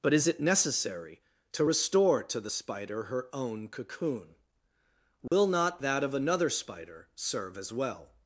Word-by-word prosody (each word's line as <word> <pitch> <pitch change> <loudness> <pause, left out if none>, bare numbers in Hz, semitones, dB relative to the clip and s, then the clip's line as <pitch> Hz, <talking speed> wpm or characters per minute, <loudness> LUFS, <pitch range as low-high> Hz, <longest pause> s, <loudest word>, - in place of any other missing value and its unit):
But 140 - +3
is 150 +2 +6
it 170 -1 +1
necessary 150 - +2 0.3
to 155 - +1
restore 160 +5 +4
to - - -4
the 105 -1 -8
spider 105 +2 -5
her 125 +3 -6
own 110 -6 -7
cocoon? - - -7 0.9
Will 200 +4 +3
not 175 -1 +1
that 135 0 0
of 140 0 -2
another 165 +4 +1
spider - - -6
serve 95 0 -4
as 95 +3 -8
well? 130 +1 -5
140 Hz, 155 wpm, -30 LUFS, 115-170 Hz, 0.9 s, is